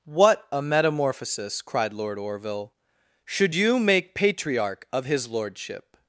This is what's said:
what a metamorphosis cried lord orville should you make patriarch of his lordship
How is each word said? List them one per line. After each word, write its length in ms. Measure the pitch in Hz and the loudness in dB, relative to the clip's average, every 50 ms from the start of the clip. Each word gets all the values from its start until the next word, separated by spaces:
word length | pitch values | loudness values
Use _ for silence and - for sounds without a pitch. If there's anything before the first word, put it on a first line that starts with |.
| _ | _
what 400 | 151 151 165 196 214 202 - - _ | -6 4 6 6 6 6 2 -2 _
a 100 | 139 143 | -6 -4
metamorphosis 1000 | 143 147 151 156 156 160 151 147 143 135 123 - 139 - - - 104 101 - - | -2 2 2 4 4 2 2 2 0 0 -2 -4 -8 -10 -8 -8 -8 -8 -10 -12
cried 320 | - - - 123 110 107 104 | -10 -4 -2 -2 -2 -2 -2
lord 240 | 104 107 107 104 | -6 -6 -6 -6
orville 560 | 101 101 104 104 104 104 107 104 104 101 117 _ _ _ _ _ _ _ _ _ _ _ | -6 -6 -6 -8 -6 -6 -6 -6 -6 -8 -12 _ _ _ _ _ _ _ _ _ _ _
should 300 | - - - 196 185 156 | -10 0 2 2 2 2
you 240 | 175 208 226 247 | 2 2 4 4
make 360 | 254 226 202 196 185 - - _ | 4 4 4 4 4 2 -2 _
patriarch 720 | - 202 208 202 - - 151 131 117 104 101 95 _ - _ | 2 2 2 2 0 -4 -2 0 0 0 -2 -4 _ -12 _
of 140 | - 135 135 | -6 -4 -2
his 220 | 131 151 135 120 | 0 -2 -2 -2
lordship 680 | 117 113 113 107 104 98 - - - 101 - _ _ _ _ _ | -4 -4 -4 -4 -4 -8 -12 -12 -12 -12 -12 _ _ _ _ _